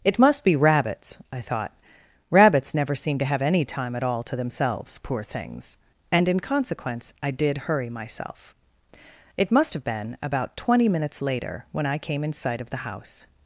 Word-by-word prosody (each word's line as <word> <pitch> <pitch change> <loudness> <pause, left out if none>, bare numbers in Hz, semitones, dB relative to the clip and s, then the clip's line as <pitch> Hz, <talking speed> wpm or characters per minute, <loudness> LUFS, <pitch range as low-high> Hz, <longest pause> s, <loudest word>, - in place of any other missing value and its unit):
It 195 +1 +2
must 280 +3 +7
be 185 -4 +5
rabbits, 150 0 +2
I 130 -2 -7
thought. 110 - -5 0.6
Rabbits 185 -8 +7
never 145 -1 0
seem 140 0 +1
to 140 - 0
have 140 0 -1
any 155 +3 +2
time 125 -1 -5
at 120 - -4
all 120 -2 -2
to 130 - -4
themselves, 125 -1 -2
poor - - -6
things. - - -8 0.3
And 175 +1 +4
in 180 +1 +2
consequence 185 - -3
I 140 - -2
did 145 +1 -1
hurry 135 -5 -3
myself. 115 -1 -7 0.8
It 195 +2 +1
must 290 +6 +5
have 160 -6 -6
been 115 0 -6
about 140 -3 -4
twenty 240 -1 +3
minutes 150 -7 -1
later 135 -3 -4
when 155 - -3
I 140 +1 -1
came 150 -2 -5
in 155 +1 -3
sight 120 -5 +1
of 120 - -12
the - - -6
house. - - -9
145 Hz, 185 wpm, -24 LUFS, 125-170 Hz, 0.8 s, must